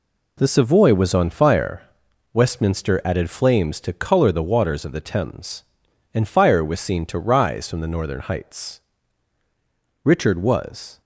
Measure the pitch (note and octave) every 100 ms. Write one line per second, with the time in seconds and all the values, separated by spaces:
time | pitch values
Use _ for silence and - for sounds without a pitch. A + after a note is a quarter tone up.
0 | _ _ _ - C3+ - A#2 F3+ F#3 F#2+
1 | F#2 F#2 F2 - D3 F#2 G#1 - _ _
2 | _ _ _ A2 A#2+ - G#2 F#2+ - F#2
3 | F2+ F2+ E2+ - C3 A#2+ D#2+ D#2+ - -
4 | - F#3+ B2 E2 D#2+ A#2 F2 D2 D#2 D2
5 | - G#2+ C#2+ - - - _ _ _ _
6 | _ A2 A2 - G3 F#2 D2+ E2+ - F2+
7 | E2 F2 F#2 C3 G2 A1+ - E2+ E2 E2
8 | D#2 C2+ - F2+ - - - - _ _
9 | _ _ _ _ _ _ _ _ _ _
10 | C3 F3 A2+ F2 G2+ A2 - - - -